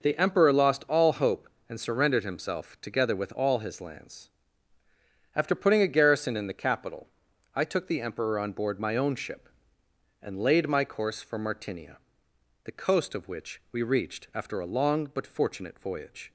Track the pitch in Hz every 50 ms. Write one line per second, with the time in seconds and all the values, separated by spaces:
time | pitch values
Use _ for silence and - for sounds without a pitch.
0 | - 151 143 - 180 196 185 190 165 147 139 139 139 139 131 - - - 151 165
1 | 165 160 147 - 147 120 98 - _ _ _ _ _ _ 120 110 - - 117 123
2 | 143 147 131 117 95 101 90 82 - 101 90 82 - - - _ - 107 98 131
3 | 131 113 107 92 98 - - - 131 139 131 113 107 95 82 - 92 82 78 -
4 | - - - - - _ _ _ _ _ _ _ _ _ _ _ _ _ _ _
5 | _ _ _ _ _ _ _ 151 151 - 175 - - 196 208 214 202 165 131 156
6 | 147 147 147 131 - 131 117 107 104 98 92 - - 135 120 - - 92 78 76
7 | - _ _ _ _ _ _ _ _ _ _ 131 151 - - 185 185 - 170 135
8 | 117 120 110 - 113 110 107 104 104 104 92 - 104 104 101 95 107 107 110 120
9 | 139 143 135 - - - 76 - - - _ _ _ _ _ _ _ _ _ _
10 | _ _ _ _ - 101 95 95 107 127 151 170 156 143 147 139 139 - - -
11 | 107 107 107 - - _ - 107 107 107 104 - - - 92 85 78 80 78 -
12 | _ _ _ _ _ _ _ _ _ _ _ _ _ - - - - - 196 180
13 | - - - 101 - - 90 80 - - - - _ _ - 120 117 113 135 123
14 | 87 - - - - _ - 110 - - 113 98 87 87 101 127 143 147 147 156
15 | 151 135 _ - - - - - 143 113 - - 95 85 - - - 98 90 78
16 | 71 - _ - - -